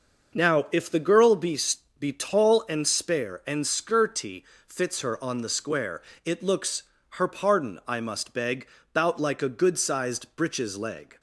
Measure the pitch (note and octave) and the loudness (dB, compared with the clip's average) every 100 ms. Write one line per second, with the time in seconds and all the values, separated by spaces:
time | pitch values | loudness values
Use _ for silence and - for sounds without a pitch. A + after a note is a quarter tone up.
0 | _ _ _ D#3+ E3+ D#3 C#3 E3+ E3 E3 | _ _ _ 2 4 4 4 -2 0 -2
1 | D3+ G#3+ A#3 G3+ E3+ C#3+ - - _ _ | 6 8 8 6 0 -2 -4 -6 _ _
2 | C#3+ C3+ - G3+ G#3+ A3+ A3 D#3 D3 - | -6 -6 0 4 6 4 2 -2 -2 -2
3 | - D#3+ G#2+ F2+ - D3 C#3+ - - A3+ | -2 -2 -2 -8 -6 -4 -2 -4 0 2
4 | G#3+ A3 A2 F#2 _ - _ - F3+ - | 2 -2 -10 -12 _ -20 _ -4 -4 -2
5 | B2+ A2 B2+ B2 A2+ - C#3 D3 G#2 E2 | -6 -4 -4 -6 -4 -6 -4 -4 -4 -8
6 | - - - F3 F#3 F#3+ - - _ _ | -14 -10 -6 -4 -2 -2 -2 -8 _ _
7 | _ - F3+ - G3 G3+ B2+ F2 - A#2+ | _ -4 -4 0 2 2 0 -8 -6 -6
8 | A2+ G2+ - B2 A#2+ C3 - - _ D#3 | -4 -6 -6 -4 -2 -4 -8 -20 _ 0
9 | E3+ E3+ D3 C#3 C3+ A#2+ F3+ E3+ - C#3 | 0 0 -2 -2 -4 2 2 2 -2 -2
10 | B2+ A#2 - - D#3+ - A2+ F#2+ A2 E2 | -2 -6 -10 -4 -4 -2 -6 -4 -8 -8
11 | D2 - | -16 -20